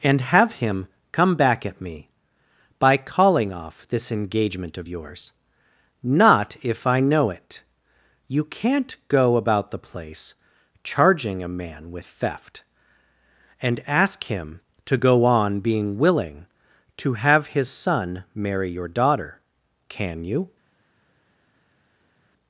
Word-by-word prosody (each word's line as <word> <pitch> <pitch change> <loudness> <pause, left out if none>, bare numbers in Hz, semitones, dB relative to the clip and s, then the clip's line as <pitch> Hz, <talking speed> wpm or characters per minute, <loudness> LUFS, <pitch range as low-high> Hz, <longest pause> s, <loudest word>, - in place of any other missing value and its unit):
"And 140 -1 +4
have 225 - +5
him 100 -7 -4 0.2
come 180 +2 +3
back 130 -7 +3
at 100 -2 -9
me 80 -5 -13 0.7
by 135 +1 +6
calling 140 - +2
off 80 -2 -14
this 120 0 -4
engagement 105 -5 -3
of 85 -1 -11
yours? 85 -4 -8 0.7
Not 125 - +5
if 120 -1 -5
I 125 +1 +3
know 140 -2 +3
it! 90 - -14 0.7
You 145 +3 -1
can't 255 - -2
go 125 -4 +4
about 110 -3 0
the - - -7
place 80 -3 -10 0.5
charging 120 - +2
a 90 - -8
man 85 -2 -11
with 90 0 -13
theft - - -8 1.0
and 120 -2 -2
ask 190 +7 +1
him 85 -6 -8 0.3
to 135 - +2
go 125 -1 +5
on 105 -5 +3
being 105 -2 -2
willing 95 - +1 0.5
to 135 - -2
have 145 +6 +4
his 135 -3 -1
son 90 -8 -3
marry 100 -3 -4
your 90 0 -8
daughter, 85 - 0 0.5
can 85 -5 -7
you? 180 - -4
110 Hz, 125 wpm, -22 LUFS, 90-135 Hz, 1.0 s, by